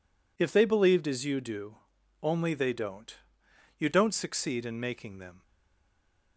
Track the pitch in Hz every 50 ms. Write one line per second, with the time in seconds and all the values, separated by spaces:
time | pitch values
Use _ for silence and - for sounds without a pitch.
0 | _ _ _ _ _ _ _ _ 180 151 - 202 226 202 220 214 196 180 185 175
1 | 151 151 135 123 135 143 139 135 127 117 107 101 101 104 107 - _ _ _ _
2 | _ _ _ _ - 151 165 170 170 165 160 131 135 127 123 120 110 101 95 101
3 | 113 - - - _ _ _ _ _ _ _ _ _ _ _ _ 156 147 143 180
4 | 214 226 180 - - 160 - - - 165 127 120 117 120 113 117 123 123 120 -
5 | - 110 98 95 92 90 87 92 _ _ _ _ _ _ _ _ _ _ _ _
6 | _ _ _ _ _ _ _